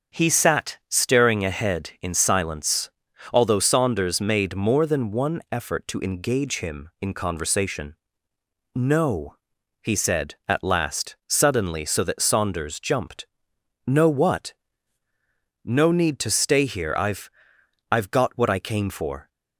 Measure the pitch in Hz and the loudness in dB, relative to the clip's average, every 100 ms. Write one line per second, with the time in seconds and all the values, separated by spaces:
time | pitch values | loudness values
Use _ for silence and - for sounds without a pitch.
0 | _ - 165 - 175 147 - - _ - | _ 0 2 4 4 2 -4 -16 _ -4
1 | - 123 120 107 95 90 107 85 76 - | 4 6 6 4 -2 -2 -2 -2 -6 -10
2 | 92 82 - 95 82 76 - - - _ | -4 0 2 2 0 -6 -4 -4 -6 _
3 | _ _ - 117 113 104 - 131 127 104 | _ _ 0 2 4 4 4 2 2 0
4 | 92 85 104 107 95 92 101 139 160 147 | 0 0 0 0 0 -2 0 2 2 0
5 | 113 107 143 170 - 120 - 80 - - | -2 -2 -2 -4 -6 -8 -4 -6 -6 -6
6 | 95 90 101 127 139 - 85 73 73 _ | -6 -4 -2 -2 -2 -6 -6 -8 -14 _
7 | 98 92 90 82 82 101 98 - 73 - | -8 -4 -6 -4 -2 0 -2 -4 -12 -14
8 | _ _ _ _ _ _ _ 131 127 151 | _ _ _ _ _ _ _ -4 0 2
9 | 156 90 71 _ _ _ _ _ - 101 | 2 -2 -6 _ _ _ _ _ -4 -2
10 | - 85 73 - - 98 92 90 76 - | 0 -2 -4 -10 -2 -2 2 0 0 -6
11 | - - _ - 147 123 92 80 76 - | -10 -14 _ 2 2 2 -2 -4 -4 -2
12 | 90 - - 113 107 85 76 - - 139 | -2 -2 0 2 0 -2 -6 -8 -4 -4
13 | 80 - - _ _ _ _ _ - 143 | -4 -14 -20 _ _ _ _ _ 0 4
14 | 160 139 175 101 - _ _ _ _ _ | 4 4 0 0 -8 _ _ _ _ _
15 | _ _ _ _ _ _ - 123 165 175 | _ _ _ _ _ _ -2 2 4 4
16 | 170 139 113 - - 139 139 101 78 - | 2 0 -2 -2 2 2 2 -2 -2 0
17 | 101 98 - _ _ _ _ _ _ 117 | -2 -4 -12 _ _ _ _ _ _ -2
18 | 104 131 127 - 117 95 - 107 98 - | 2 0 0 2 0 0 -2 -4 -4 -4
19 | 76 69 - _ _ | -8 -8 -14 _ _